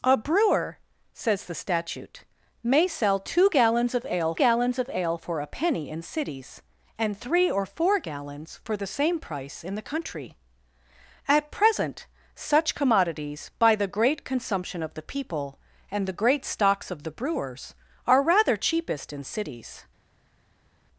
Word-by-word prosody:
A 260 +1 +6
brewer, 390 - +2 0.3
says 210 -5 -1
the 175 - -7
statute, 170 -1 -4 0.4
may 280 +9 +5
sell 210 - +1
two 355 - +4
gallons 240 -3 +4
of 245 -1 0
ale 165 -6 0
gallons 245 +1 +3
of 255 - -1
ale 170 -6 -1
for 165 -1 -5
a 145 - -4
penny 270 - -2
in 160 +2 -7
cities, 150 - -7 0.4
and 215 -3 -1
three 350 +10 +2
or 195 0 0
four 375 - +1
gallons 145 - -9
for 220 -1 -1
the 200 -1 -5
same 300 - 0
price 145 - -9
in 190 +3 -5
the 215 - -8
country. 230 - -6 0.9
At 295 +1 +3
present, 435 +1 +2 0.3
such 310 +2 +2
commodities, 170 - +1
by 225 -1 +7
the 205 -1 -1
great 240 +10 +1
consumption 195 -9 -3
of 155 - -7
the 155 - -8
people, 155 - -6 0.3
and 200 -1 -2
the 190 -1 -6
great 255 +5 +3
stocks 200 -2 +1
of 150 -5 -8
the 160 - -6
brewers, 135 - -5 0.3
are 260 +2 +6
rather 355 +9 +4
cheapest 325 - -2
in 140 -1 -8
cities. 135 - -8
215 Hz, 155 wpm, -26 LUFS, -, 0.9 s, by